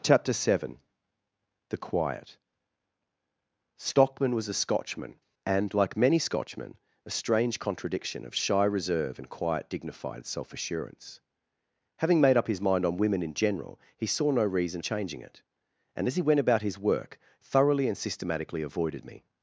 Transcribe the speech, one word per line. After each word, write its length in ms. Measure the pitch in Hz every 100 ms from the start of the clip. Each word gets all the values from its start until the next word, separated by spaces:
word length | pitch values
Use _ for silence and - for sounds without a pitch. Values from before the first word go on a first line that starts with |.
CHAPTER 300 | - 139 -
seven 460 | 117 - 95 60 60 _ _ _ _ _ _ _ _ _
The 80 | -
Quiet 640 | - 92 76 65 - - _ _ _ _ _ _ _ _ _ _ _ _ _ _
Stockman 560 | - - 135 - 131
was 140 | 120 107
a 60 |
Scotchman, 680 | 98 - 107 - - 64 - _ _
and, 300 | - 98 101
like 200 | 101 95
many 220 | - 127 165
Scotchmen, 600 | - 78 - - 52 - _ _
a 60 | -
strange 480 | - - 110 120 110
contradiction 680 | 110 87 90 92 - 64
of 80 | 58
shy 320 | - - 98
reserve 540 | 101 101 87 85 69 64
and 100 | 65
quiet, 400 | - 85 78 -
dignified 560 | 90 80 - 69 58
self 280 | - - 65
assurance. 680 | - - 82 62 - - - _ _ _ _ _ _ _ _
Having 220 | 165 170
made 160 | 139
up 120 | 120 113
his 120 | 95
mind 240 | 98 92
on 140 | 87 90
women 240 | 107 95
in 140 | 82
general, 440 | 73 107 92 50 - _
he 120 | _ 110
saw 240 | - 147
no 120 | 131
reason 380 | 104 92 90 87
changing 420 | - 107 92 71
it; 180 | 55 - _ _ _ _ _
and 120 | - 104
as 100 | 151
he 60 |
went 180 | 147 147
about 200 | 123 113
his 160 | 104 95
work, 400 | 101 71 - - _ _
thoroughly 460 | _ 135 143 143 131
and 100 | 101
systematically 640 | 104 - 90 80 78 82
avoided 460 | 73 87 82 69 -
me. 160 | 53 _ _